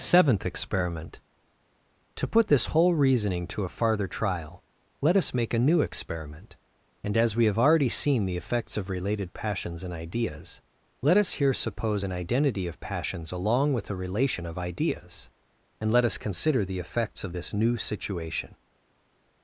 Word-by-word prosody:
Seventh 145 - +5
Experiment. 85 -3 -3 1.0
To - - -3
put 230 -1 +3
this 140 -5 +5
whole 170 +2 +3
reasoning 110 - +2
to 105 - -3
a 90 - -10
farther 110 -4 0
trial, 90 -3 -4 0.4
let 160 +6 +2
us 195 - +4
make 120 -2 -2
a 115 - +2
new 155 +7 +4
experiment; 80 - -4 0.5
and 105 - -3
as 115 -2 +3
we 115 0 +3
have 105 0 +1
already 145 +2 +5
seen 125 -3 +4
the 90 -1 -3
effects 115 +7 -3
of 100 -2 -4
related 95 0 -4
passions 95 -5 -4
and 90 -1 -6
ideas, 85 +8 -5 0.4
let 165 +8 +5
us 210 -2 +5
here 140 -2 +2
suppose 105 -4 -1
an 95 -2 -3
identity 100 - -1
of 85 - -7
passions 85 +1 -5
along 120 +10 +1
with 115 -4 -4
a 100 - -3
relation 95 +1 -1
of 85 +1 -8
ideas; 90 -7 -4 0.5
and 110 0 0
let 120 0 +4
us - - +6
consider 110 - +3
the 95 -1 -5
effects 110 +2 -2
of 90 - -8
this 90 -1 -1
new 115 +3 +1
situation. 90 -7 -3
105 Hz, 165 wpm, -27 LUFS, 90-125 Hz, 1.0 s, us